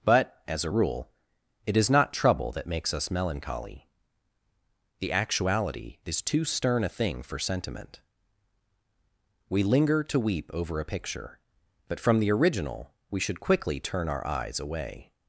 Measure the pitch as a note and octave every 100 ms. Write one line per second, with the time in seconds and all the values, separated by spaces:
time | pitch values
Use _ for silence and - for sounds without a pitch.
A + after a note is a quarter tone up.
0 | - B2 B2+ _ - D#2+ E2 G#2 E2 B1
1 | - _ _ _ _ _ - G#2 G#2+ C#3
2 | - - C3 E2 A#1+ C#2+ D2 E2 - D2+
3 | - F2+ F2+ D2 - A#1+ A1 G1+ _ _
4 | _ _ _ _ _ _ _ _ _ _
5 | F2+ F2+ A2 - F#2 G#2 F#2 A#1+ A1+ -
6 | - D#2+ - D3+ D#3+ - B2+ B2 F#2+ -
7 | A2 B1 - C#2 - F#2 - - - -
8 | _ _ _ _ _ _ _ _ _ _
9 | _ _ _ _ _ F#2+ G2+ C3 D3+ D#3
10 | D3+ C#3 G#2+ F#2+ - E2+ E2 D#2 D2+ F#2+
11 | - - G#1+ - _ _ _ _ _ E2+
12 | - A2+ G#2 G#2 E3+ B2 C#2+ A1+ - _
13 | _ G2 - F2+ - F#3+ - C#2 - F#2
14 | D#2+ C#2 - C#2 A1 - C#2+ D#2+ A#1+ -
15 | - _